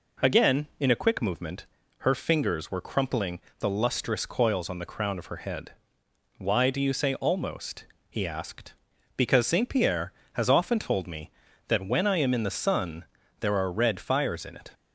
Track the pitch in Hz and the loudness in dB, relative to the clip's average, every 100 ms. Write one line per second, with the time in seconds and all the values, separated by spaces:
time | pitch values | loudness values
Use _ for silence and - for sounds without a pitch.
0 | _ - 135 202 185 135 147 _ 135 117 | _ 0 4 6 6 2 -2 _ 2 4
1 | - 226 104 85 80 85 - _ _ _ | 2 2 -2 -2 -6 -8 -14 _ _ _
2 | 135 131 - 160 113 80 - 92 - - | 0 0 2 2 2 -2 -2 -6 -2 -2
3 | 135 123 95 87 - _ 107 101 120 - | 0 0 -2 -4 -12 _ -2 0 0 -2
4 | - 107 - - 117 98 85 90 87 - | -4 -4 -4 0 2 2 -4 -8 -8 -4
5 | 104 95 - 87 98 82 - - _ _ | -4 -4 -6 -8 -6 -8 -10 -20 _ _
6 | _ _ _ _ 95 110 127 135 139 135 | _ _ _ _ 0 2 2 0 -2 0
7 | 139 135 135 190 101 - - - - _ | -2 0 -2 0 -4 -6 -12 -12 -18 _
8 | _ 113 90 80 - - - - _ _ | _ -6 -4 -4 -8 -12 -18 -20 _ _
9 | _ - 123 127 - 180 240 269 135 87 | _ -2 4 4 4 0 0 2 2 0
10 | 87 _ _ - 110 143 - 233 - 101 | -4 _ _ -2 4 4 4 -2 0 -2
11 | 90 80 87 _ _ _ - 170 95 131 | -2 -10 -12 _ _ _ 0 0 2 0
12 | 202 185 131 123 107 - - 160 90 80 | 2 2 2 2 0 0 0 0 -2 -8
13 | - _ _ _ 104 101 95 90 117 95 | -14 _ _ _ 0 0 0 2 2 0
14 | - 135 135 - 78 - - - _ | -2 -2 0 -4 -8 -14 -18 -20 _